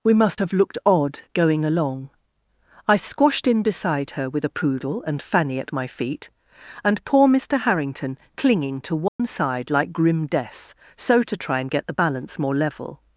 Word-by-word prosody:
We 225 Hz, -1 st, +5 dB
must 220 Hz, -2 st, +3 dB
have 195 Hz, -2 st, -2 dB
looked 195 Hz, +1 st, +2 dB
odd 150 Hz, -8 st, +3 dB
going 155 Hz, -3 st, +2 dB
along; 140 Hz, -4 st, -2 dB, 0.8 s
I 210 Hz, -, +7 dB
squashed 280 Hz, +7 st, +2 dB
in 225 Hz, -3 st, +3 dB
beside 160 Hz, -9 st, -1 dB
her 135 Hz, -2 st, -4 dB
with 150 Hz, +2 st, -3 dB
a 150 Hz, -, -5 dB
poodle 135 Hz, -1 st, -2 dB
and 150 Hz, -3 st, -4 dB
Fanny 140 Hz, -8 st, 0 dB
at 135 Hz, -, -9 dB
my 130 Hz, -2 st, -3 dB
feet, 130 Hz, +3 st, -7 dB, 0.6 s
and 205 Hz, 0 st, +2 dB
poor 275 Hz, 0 st, +6 dB
Mister 265 Hz, +1 st, +3 dB
Harrington 140 Hz, -, -1 dB, 0.2 s
clinging 150 Hz, -, +1 dB
to 165 Hz, -, -3 dB
one 200 Hz, +9 st, -2 dB
side 130 Hz, -, -2 dB
like 145 Hz, +2 st, +1 dB
grim 165 Hz, -1 st, +1 dB
death, -, -, -5 dB, 0.2 s
so 240 Hz, -1 st, +4 dB
to 225 Hz, -, -4 dB
try 130 Hz, -9 st, -2 dB
and 130 Hz, 0 st, -5 dB
get 145 Hz, 0 st, -2 dB
the -, -, -7 dB
balance 155 Hz, -8 st, -1 dB
more 140 Hz, -3 st, -1 dB
level. 150 Hz, +1 st, -3 dB
155 Hz, 180 wpm, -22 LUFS, 140-205 Hz, 0.8 s, I